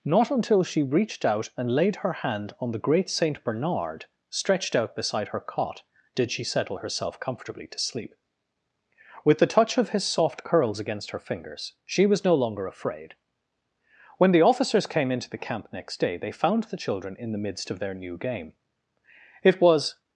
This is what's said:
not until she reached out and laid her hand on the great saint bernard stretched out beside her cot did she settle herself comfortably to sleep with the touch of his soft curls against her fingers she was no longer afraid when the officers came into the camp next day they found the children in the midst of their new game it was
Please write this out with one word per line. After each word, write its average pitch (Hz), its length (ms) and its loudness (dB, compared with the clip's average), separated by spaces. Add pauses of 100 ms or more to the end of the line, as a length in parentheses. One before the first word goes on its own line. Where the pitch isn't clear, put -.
not 196 280 2
until 214 320 4
she - 180 0
reached 147 440 0
out 110 300 0
and 123 200 -2
laid 185 220 2
her 175 160 -4
hand 104 460 -6
on 120 120 -4
the 110 80 -6
great 165 300 0
saint - 340 -2
bernard 110 600 -4 (240)
stretched - 460 -2
out 113 200 0
beside 110 340 -4
her 107 100 -6
cot - 440 -6 (320)
did 120 160 0
she 127 120 -6
settle 110 340 -4
herself - 420 -8
comfortably - 480 -10
to - 120 -12
sleep - 360 -8 (1080)
with 151 140 6
the 160 100 6
touch 226 300 4
of 233 120 2
his 196 140 0
soft - 400 -2
curls 113 360 2
against 107 320 -8
her - 80 -6
fingers 78 540 -10 (120)
she - 200 4
was 202 200 2
no 180 80 6
longer 110 320 0
afraid 80 480 -8 (1040)
when 185 140 8
the 170 100 8
officers 226 460 4
came 131 240 0
into 127 180 -4
the - 80 -10
camp 110 340 -8
next - 280 -12
day 95 180 -2
they 107 140 -6
found 214 340 0
the - 120 -10
children 95 420 -6
in 117 120 -6
the 107 60 -2
midst 104 320 -6
of 98 100 -6
their 98 140 -4
new 92 240 -10
game 107 360 -8 (880)
it 190 180 6
was 160 340 4 (200)